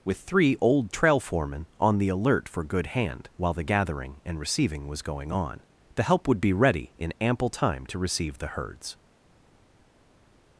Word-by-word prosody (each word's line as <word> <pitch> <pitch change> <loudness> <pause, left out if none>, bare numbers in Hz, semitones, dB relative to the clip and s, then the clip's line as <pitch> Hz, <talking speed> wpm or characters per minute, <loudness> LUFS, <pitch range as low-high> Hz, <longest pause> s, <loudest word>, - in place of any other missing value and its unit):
With 95 0 -3
three 175 -8 +4
old 120 -3 +4
trail 155 -4 +5
foremen 80 - -5
on 105 -1 +4
the 100 -1 +2
alert 105 +7 +2
for 85 - -5
good 75 - -2
hand - - -3
while 90 -1 -1
the 85 0 -5
gathering 80 -10 -1
and 85 -3 -6
receiving 75 -1 -1
was 75 +1 -7
going 75 -1 -7
on, 90 -7 -3 0.3
the - - 0
help 180 -3 +2
would 125 -8 +3
be 100 -1 +3
ready 90 - +3
in 80 0 -6
ample 120 +2 +1
time 65 0 -1
to - - -7
receive 85 -6 -2
the - - -7
herds. - - -8
90 Hz, 175 wpm, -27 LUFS, 75-115 Hz, 0.3 s, trail